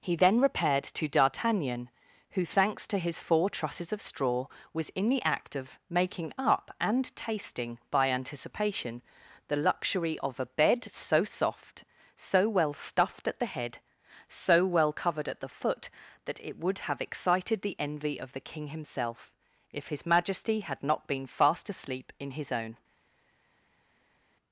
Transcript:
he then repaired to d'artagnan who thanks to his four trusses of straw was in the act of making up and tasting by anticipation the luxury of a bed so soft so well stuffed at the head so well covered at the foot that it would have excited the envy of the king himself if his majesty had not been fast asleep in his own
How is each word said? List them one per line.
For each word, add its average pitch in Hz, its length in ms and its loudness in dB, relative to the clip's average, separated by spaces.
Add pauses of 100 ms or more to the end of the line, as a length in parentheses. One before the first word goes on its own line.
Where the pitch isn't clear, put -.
he 175 120 0
then 190 260 6
repaired 151 420 2
to - 240 -4
d'artagnan 135 800 0 (420)
who 185 120 0
thanks 196 440 0
to 208 100 -2
his 170 220 -2
four 170 320 4
trusses - 420 -4
of 208 80 -6
straw 127 460 0 (260)
was 160 160 -2
in 196 180 -2
the 254 140 0
act - 340 -4
of 131 220 -6 (140)
making 180 480 0
up 240 420 0
and 233 340 0
tasting 120 600 -6 (140)
by 135 180 4
anticipation 131 920 -4 (440)
the 147 80 0
luxury 165 640 0
of 135 220 -4
a 127 60 0
bed 202 440 2
so - 360 2
soft - 580 -4 (320)
so 190 320 2
well 175 240 2
stuffed - 560 0
at - 120 -4
the 240 60 0
head 120 340 -6 (460)
so 175 380 4
well 165 300 4
covered 151 340 -2
at - 140 -6
the 135 80 -8
foot - 400 -2 (340)
that - 160 -6
it 147 180 -10
would 180 220 -2
have - 220 -4
excited 185 580 0
the 208 180 -4
envy 147 400 -4
of 131 140 -10
the 135 80 -8
king 151 280 -10
himself 139 680 -6 (360)
if - 180 -8
his - 180 -6
majesty 180 540 2
had 147 220 -6
not 143 260 -2
been 135 180 -2
fast - 420 2
asleep 131 500 -6
in 143 140 -8
his 139 200 -6
own 113 260 -4 (1700)